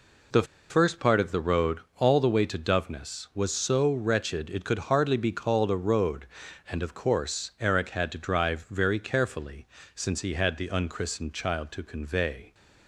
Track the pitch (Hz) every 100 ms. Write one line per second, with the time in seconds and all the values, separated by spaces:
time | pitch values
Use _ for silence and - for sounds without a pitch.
0 | _ - _ 120 - _ _ 160 165 -
1 | 123 107 92 90 82 87 82 82 - -
2 | 127 143 131 110 104 90 80 95 85 76
3 | 69 - - 98 98 - - 131 143 135
4 | 110 110 - 82 78 95 - 117 - 135
5 | 147 127 113 - - 113 104 95 95 110
6 | 90 69 - - - - - 85 85 -
7 | 127 101 73 - - _ 107 95 90 90
8 | 85 87 87 90 82 82 - 98 95 104
9 | - 135 127 - 71 71 - - - -
10 | - 87 98 82 92 80 92 92 85 -
11 | 85 - 78 - 95 82 76 - 80 69
12 | 73 90 85 69 - _ _ _